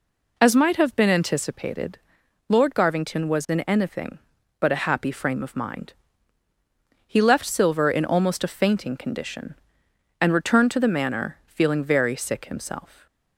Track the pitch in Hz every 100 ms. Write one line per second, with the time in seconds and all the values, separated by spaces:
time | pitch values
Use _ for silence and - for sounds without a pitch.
0 | _ _ _ _ 240 240 311 349 294 -
1 | 202 180 165 151 - - - - - -
2 | _ _ _ _ _ 214 285 - 175 160
3 | 156 160 156 156 151 165 - 208 185 -
4 | 80 - _ _ _ _ 151 139 - 139
5 | 131 - 139 131 135 127 113 - - _
6 | _ _ _ _ _ _ _ _ _ _
7 | _ 214 220 190 - - 180 156 151 -
8 | 156 175 185 175 180 - 196 208 - 127
9 | - - - - - - _ _ _ _
10 | _ _ 170 165 - 233 240 254 233 160
11 | 135 113 160 - _ - 156 151 143 143
12 | 123 123 - - - - - - - -
13 | _ _ _